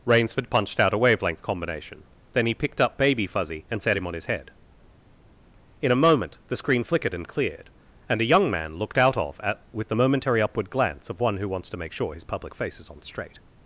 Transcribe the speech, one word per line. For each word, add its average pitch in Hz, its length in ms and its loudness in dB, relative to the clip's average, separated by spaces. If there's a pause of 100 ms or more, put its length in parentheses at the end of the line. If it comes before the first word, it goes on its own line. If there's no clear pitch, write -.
Rainsford 117 440 2
punched 107 300 0
out 98 140 4
a 104 40 0
wavelength 104 440 2
combination. 82 640 -6 (280)
Then 117 140 2
he 117 80 0
picked - 260 -4
up 123 160 2
Baby 131 300 2
Fuzzy 80 420 -4
and 110 140 -4
set 104 140 2
him 92 100 -4
on 85 80 -4
his 82 100 -10
head. 82 260 -6 (1300)
In 131 120 0
a 127 100 4
moment, 147 360 4 (100)
the 123 100 -4
screen 123 260 0
flickered 147 300 -2
and 85 140 -8
cleared, - 420 -6 (400)
and 113 120 2
a 117 100 2
young 180 180 6
man 80 280 -4
looked 104 200 -4
out 131 200 4
of 73 260 -4
at, 104 280 -4
with 110 200 -6
the 110 80 0
momentary 127 480 2
upward 104 280 -2
glance 98 380 -2
of 92 120 -10
one 107 180 0
who 101 100 -4
wants 92 220 -6
to 92 60 -8
make 85 160 -8
sure 90 200 -4
his 82 120 -14
public 90 300 -8
face 107 240 -8
is 78 120 -16
on 76 120 -18
straight. - 380 -14 (240)